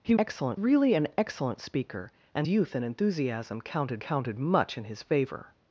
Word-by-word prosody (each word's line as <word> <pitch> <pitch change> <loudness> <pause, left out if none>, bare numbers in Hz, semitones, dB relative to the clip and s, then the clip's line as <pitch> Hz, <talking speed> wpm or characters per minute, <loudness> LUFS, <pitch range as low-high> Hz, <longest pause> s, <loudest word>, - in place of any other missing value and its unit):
He 230 - +5
excellent 215 -2 -1
really 265 +4 +5
an 150 -2 +3
excellent 140 - -1
speaker, 120 -8 -6 0.2
and 150 +2 -1
youth 195 -1 +2
and 130 -3 -2
enthusiasm 120 - -2
counted 130 -5 -3
counted 125 -1 -3
much 165 +2 +2
in 115 - -8
his 110 0 -10
favor. 140 -4 -1
140 Hz, 170 wpm, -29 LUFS, 120-190 Hz, 0.2 s, He